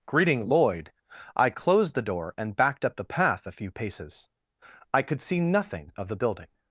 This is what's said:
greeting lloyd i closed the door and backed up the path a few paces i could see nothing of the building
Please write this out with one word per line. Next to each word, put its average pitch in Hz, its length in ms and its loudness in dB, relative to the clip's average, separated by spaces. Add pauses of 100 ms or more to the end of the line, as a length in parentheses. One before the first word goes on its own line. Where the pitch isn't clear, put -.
greeting 143 420 2
lloyd 113 420 2 (440)
i 127 160 4
closed 185 420 2
the 131 80 0
door 87 340 -4
and 107 200 -6
backed 135 280 2
up 127 120 -2
the 101 100 -8
path - 400 0
a 95 60 -10
few 98 180 -10
paces 92 600 -10 (640)
i 139 120 2
could 139 180 -4
see 180 180 0
nothing 170 560 0
of 98 120 -6
the 104 100 -4
building 98 300 -2 (240)